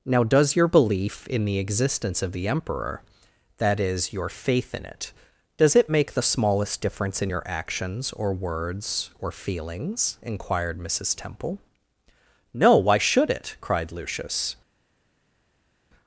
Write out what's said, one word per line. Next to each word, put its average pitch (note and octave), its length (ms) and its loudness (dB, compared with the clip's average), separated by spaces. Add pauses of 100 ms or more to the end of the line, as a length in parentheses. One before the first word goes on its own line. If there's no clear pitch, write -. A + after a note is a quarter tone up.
"Now B2+ 180 4
does C#3 320 4
your E3+ 120 6
belief G#2 600 4
in A2 180 0
the G2+ 140 0
existence G#2 640 -2
of F#2 80 -4
the F#2 160 -4
Emperor, D2 560 -4 (560)
that G#2 200 2
is, F#2 320 -2
your F2+ 180 -4
faith - 440 -2
in F2+ 100 -10
it, - 300 -12 (440)
does D3+ 180 6
it E3 160 6
make D3+ 220 2
the B2 100 0
smallest G#2 580 0
difference G2 400 -4
in G2+ 80 -2
your F2+ 180 -4
actions, F#2 680 -6
or G2+ 200 -2
words, F2 880 -4
or F#2 100 -4
feelings?" F2+ 920 -6
inquired F2 580 -4
Missus - 340 -6
Temple. B2 460 -8 (960)
"No, F3+ 240 6
why G2+ 200 4
should - 320 2
it?" - 300 -4
cried E2+ 320 -2
Lucius. - 640 -6 (1500)